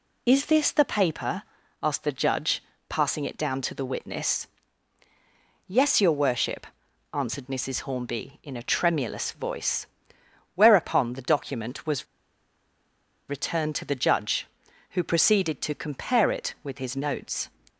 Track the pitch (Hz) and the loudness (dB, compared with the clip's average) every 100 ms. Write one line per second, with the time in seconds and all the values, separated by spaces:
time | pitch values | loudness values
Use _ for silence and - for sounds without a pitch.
0 | _ _ - 269 - 311 294 - 277 - | _ _ 4 4 4 2 4 2 2 4
1 | 175 - 123 180 - _ _ _ 151 139 | 2 2 -4 -4 -8 _ _ _ -2 0
2 | 151 135 143 113 156 - _ _ _ - | -4 0 0 0 -2 -4 _ _ _ 0
3 | 143 - 143 - 147 135 127 143 131 131 | 0 0 -6 -4 -2 -2 -4 -4 -4 -4
4 | - - - - - _ _ _ _ _ | -4 -6 -2 -4 -6 _ _ _ _ _
5 | _ _ _ _ _ _ - 202 277 - | _ _ _ _ _ _ 0 2 4 4
6 | 190 143 143 123 - 92 - _ _ _ | 4 4 2 2 -2 -4 -10 _ _ _
7 | _ 147 123 - 127 131 - 131 - 131 | _ -4 -4 -6 -6 -6 -4 -6 -4 -6
8 | 123 120 135 - 151 123 - - 170 165 | -4 -6 -8 -14 -10 -10 -4 2 2 2
9 | 120 - - - 120 71 - - - _ | -2 -4 -8 -4 -4 -4 -4 -4 -8 _
10 | _ _ _ _ _ - 220 196 - 156 | _ _ _ _ _ 4 6 6 4 0
11 | 120 127 - 151 - 120 113 - - 143 | 0 -4 0 0 0 -6 -6 -6 -4 -4
12 | - _ _ _ _ _ _ _ _ _ | -6 _ _ _ _ _ _ _ _ _
13 | _ _ - 139 - 165 156 147 143 139 | _ _ -10 -6 -2 -2 -2 -4 -4 0
14 | 165 - 107 - - _ _ _ _ - | 2 2 0 -6 -6 _ _ _ _ -4
15 | 175 170 - 214 165 147 - 147 156 143 | 0 2 4 4 2 -2 -4 -4 -6 -8
16 | - 247 143 98 - - 143 131 131 135 | 0 2 4 2 -4 -8 -10 -6 -6 -4
17 | 147 135 - - - _ _ | -2 -4 -6 -8 -8 _ _